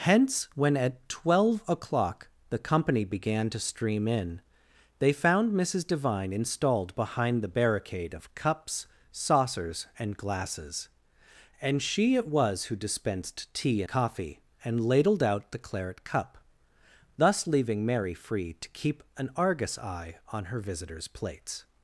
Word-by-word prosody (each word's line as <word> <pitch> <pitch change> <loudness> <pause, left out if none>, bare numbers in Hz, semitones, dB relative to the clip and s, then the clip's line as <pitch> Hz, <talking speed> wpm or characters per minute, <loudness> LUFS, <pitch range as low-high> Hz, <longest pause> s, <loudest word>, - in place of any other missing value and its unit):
Hence, 250 +9 +6
when 145 0 +4
at 125 0 -1
twelve 205 +6 +4
o'clock 170 - -1 0.2
the - - -1
company 155 -9 +2
began 110 +3 -1
to 115 - -5
stream 105 +2 -1
in, 95 -7 -2 0.6
they 140 +1 +5
found 180 +9 +4
Missus 185 -1 +1
Devine 135 - -1
installed 115 - 0
behind 120 +1 0
the 100 - -5
barricade 100 -7 0
of 80 0 -17
cups, 155 0 -2 0.2
saucers 85 - +1
and 105 -3 -5
glasses; 95 -6 -5 0.7
and 140 0 +1
she 215 - +4
it 245 - +2
was 130 -12 +2
who 115 - -4
dispensed 100 -2 -4
tea 110 -8 +1
coffee 120 +5 -2 0.3
and 115 -1 0
ladled 145 - +5
out 100 0 0
the - - -7
claret 95 -2 -8
cup; - - -3 0.8
thus 200 -2 +5
leaving 120 -8 +2
Mary 110 -7 0
free 90 -1 -5
to - - -9
keep 150 -2 -3 0.2
an 135 -1 -4
argus 180 +2 +1
eye 85 -3 -9
on 110 0 -7
her 120 - -3
visitors' 90 -5 -8
plates. - - -8
115 Hz, 140 wpm, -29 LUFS, 100-150 Hz, 0.8 s, Hence